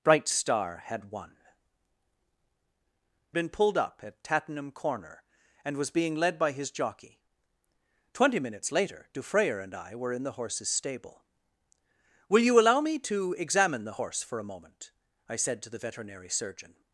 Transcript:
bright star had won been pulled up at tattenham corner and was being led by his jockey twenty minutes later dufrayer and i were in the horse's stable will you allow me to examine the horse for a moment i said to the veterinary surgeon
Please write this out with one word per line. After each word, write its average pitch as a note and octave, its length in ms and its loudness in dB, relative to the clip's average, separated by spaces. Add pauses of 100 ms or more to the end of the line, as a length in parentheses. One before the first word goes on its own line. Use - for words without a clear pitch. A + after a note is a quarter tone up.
bright D#3 240 6
star F#2+ 580 0
had G#2 260 -8
won F#2+ 220 -10 (2000)
been E3+ 160 -2
pulled G#3 300 2
up - 240 -2
at G#2+ 200 -16
tattenham D3 500 -2
corner C3+ 520 -6 (400)
and C#3+ 140 -4
was C#3+ 120 -2
being E3 260 0
led E3 220 0
by D#3 140 2
his C3+ 200 -8
jockey - 480 -6 (920)
twenty A#3+ 280 2
minutes A2 320 -6
later E3+ 420 -2
dufrayer C#3+ 480 0
and F#2+ 120 -12
i F#2 220 -12
were B2 160 -4
in B2 120 -4
the C3 100 -6
horse's A2+ 340 -8
stable - 560 -6 (1040)
will A3 140 8
you A#3+ 180 8
allow A#3 220 6
me D#4 160 0
to G3 400 -2
examine D#3+ 480 2
the A2 160 -6
horse G2 240 -4
for A#2 160 -6
a G#2 100 -10
moment F2 400 -16 (380)
i A#2 80 -6
said A2+ 260 -2
to A2+ 80 -16
the A2+ 80 -10
veterinary G2 500 -10
surgeon - 460 -6 (200)